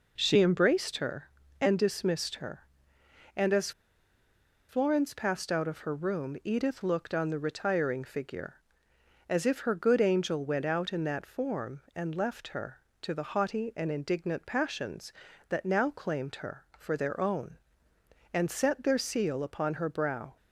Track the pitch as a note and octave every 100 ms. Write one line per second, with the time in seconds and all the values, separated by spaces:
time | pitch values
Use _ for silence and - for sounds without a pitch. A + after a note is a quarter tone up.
0 | _ - - G3+ F3+ F3+ F#3 F4+ - -
1 | C#3+ C3 - _ - - C4+ G3 G3+ -
2 | F#3 E3 - - B2 - _ _ _ _
3 | _ - - - G3 G3+ F#3+ - _ _
4 | _ _ _ _ _ _ _ B3+ C#4+ D4+
5 | C#4+ - G3+ F#3 - E3 D#3+ D#3+ D#3+ D3
6 | F3+ F#3+ C3+ C#3+ - A3+ C4+ - F#3 E3+
7 | - E3+ D#3+ D#3 D3+ - G3 F#3 C#3+ B2+
8 | C3 D3 C3 - - - _ _ _ _
9 | _ _ - F3 A3+ C4+ - F#3 A3+ A#3+
10 | G3 F#3 F3+ D#3 C#3 C#3+ D3+ E3 F#3 F3
11 | D#3 C#3+ - - C4+ F3+ A2+ C#3 _ -
12 | E3+ D#3+ A3+ - - - A2 - _ _
13 | - D#3 D3+ G3+ G3 A3 A3+ - D#3+ D3
14 | C#3+ F3 F3 D#3+ - B3 G#3 - A#2 C#2
15 | - - - - _ F3 F#3 F#3+ C4+ -
16 | - D3 C3+ - - - _ - - D3+
17 | C#3 - F#3+ F#3 B2 - _ _ _ _
18 | _ _ _ F3 F3 - C4+ D4 C4+ C4
19 | - B3 F#3+ C3+ C#3+ - D#3 D#3 E3 D3
20 | D3+ B2+ C3+ - _